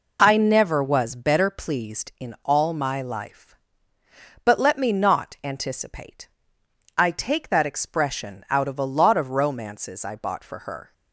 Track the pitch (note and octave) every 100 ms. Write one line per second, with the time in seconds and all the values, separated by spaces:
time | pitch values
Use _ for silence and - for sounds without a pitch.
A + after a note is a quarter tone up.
0 | _ - G3+ G#3+ G#3+ G#3+ G3 D3+ C3+ C#3
1 | A#2 B2 D3 D#3 G3 - - C3+ A2 G#2+
2 | - _ B2 - - D3 D#3+ D#3+ C3+ C3+
3 | B2+ A2 G#2 - _ _ _ _ _ _
4 | _ - - - - A#3 C4+ C#4 B3+ G3
5 | G3+ E3 - - C#3 C3+ C#3 B2+ - -
6 | - _ - _ _ _ _ _ _ -
7 | F3 E3+ - D#4 - F3 D3 - - D#3+
8 | C#3+ - G2+ F#2+ - C#3 C#3 C3+ C3+ C#3
9 | F#3 A3 C3 C3 D3 B2+ G#2+ G#2 - F#2+
10 | G2 F2+ G2+ F#2 - F#2 - E2+ - _
11 | _